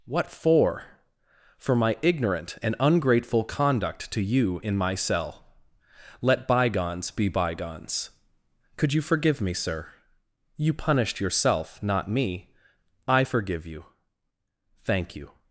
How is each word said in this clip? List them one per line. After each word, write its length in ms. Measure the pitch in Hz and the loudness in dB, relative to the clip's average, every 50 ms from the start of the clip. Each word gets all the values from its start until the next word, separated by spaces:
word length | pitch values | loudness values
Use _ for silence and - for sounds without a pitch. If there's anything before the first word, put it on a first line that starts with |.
| _ | _
"What 260 | - 123 170 - - | -2 -2 -2 -2 -4
for!" 540 | - - - 160 165 156 113 87 - - - - - _ _ _ _ _ _ _ _ _ _ _ _ | -10 -2 2 4 6 6 6 4 2 -4 -12 -18 -20 _ _ _ _ _ _ _ _ _ _ _ _
"For 180 | _ - - 127 | _ 0 2 2
my 220 | 120 113 113 110 - | 4 4 2 0 2
ignorant 560 | - 170 175 151 123 101 90 82 82 - - - | 2 0 2 2 0 0 0 -2 -4 -10 -12 -6
and 140 | - 110 110 - | -4 -4 -2 2
ungrateful 640 | 131 147 170 175 143 131 120 117 117 - - 113 107 | 4 4 4 4 4 4 4 4 2 2 0 0 0
conduct 680 | - - - 143 143 135 113 92 82 80 - - - | 0 -2 0 0 2 2 0 -2 -4 -6 -8 -12 -6
to 100 | - 113 | -4 -4
you 400 | 98 98 120 135 123 95 90 82 | -2 0 0 0 0 0 -2 -4
in 140 | 87 107 101 | -4 -2 0
my 180 | 98 92 92 95 | 0 0 -2 -2
cell." 500 | 92 - - 101 85 80 76 - - - - _ _ _ _ _ _ _ _ _ - - - - - | -4 -2 -2 -2 -2 -2 -6 -10 -16 -20 -20 _ _ _ _ _ _ _ _ _ -20 -20 -20 -14 -2
"Let 260 | - 127 131 123 117 | 0 0 2 2 2
bygones 640 | - 123 123 127 120 101 98 87 87 87 90 90 - | 0 2 2 2 2 0 0 -2 -2 -4 -6 -8 -8
be 180 | - - 107 98 | -2 0 0 0
bygones!" 840 | 82 95 90 85 85 82 87 82 80 80 - - - - - - _ _ _ _ _ _ _ _ _ _ _ _ _ | 2 0 -2 -2 -4 -6 -8 -10 -10 -14 -12 -8 -8 -8 -8 -10 _ _ _ _ _ _ _ _ _ _ _ _ _
"Could 160 | - 160 139 | -2 -2 0
you 80 | 139 156 | 0 -2
forgive 400 | 147 - 170 156 151 160 143 - | 2 0 0 2 2 0 0 2
me, 120 | 104 92 | -2 -2
sir?" 360 | 85 - - 90 82 80 80 - - _ _ _ _ _ _ _ _ _ _ _ _ | -2 -4 -4 -4 -6 -6 -8 -14 -20 _ _ _ _ _ _ _ _ _ _ _ _
"You 160 | - 151 160 | -2 0 0
punished 460 | 156 - - 165 147 135 113 - - - | 0 0 0 2 2 2 2 0 -2 -2
yourself, 600 | 98 92 - - - 135 104 80 80 - - - | -2 -2 -2 0 2 2 0 0 -4 -8 -12 -6
not 260 | 104 101 101 95 - 95 | -4 -2 -2 -2 -2 -2
me; 460 | 104 131 135 98 90 90 - _ _ _ _ _ _ _ _ _ _ _ _ | -2 0 0 -2 -4 -6 -10 _ _ _ _ _ _ _ _ _ _ _ _
I 180 | - 131 131 | 0 2 2
forgive 420 | 131 - - 120 98 95 87 82 78 | 2 2 0 -2 -2 -2 -4 -6 -6
you." 200 | 82 78 78 - - _ _ _ _ _ _ _ _ _ _ _ _ _ _ _ _ _ _ | -10 -14 -14 -16 -20 _ _ _ _ _ _ _ _ _ _ _ _ _ _ _ _ _ _
"Thank 340 | _ - 104 92 87 - - | _ -2 0 0 -2 -4 -10
you." 200 | 73 71 - _ _ _ _ | -14 -14 -14 _ _ _ _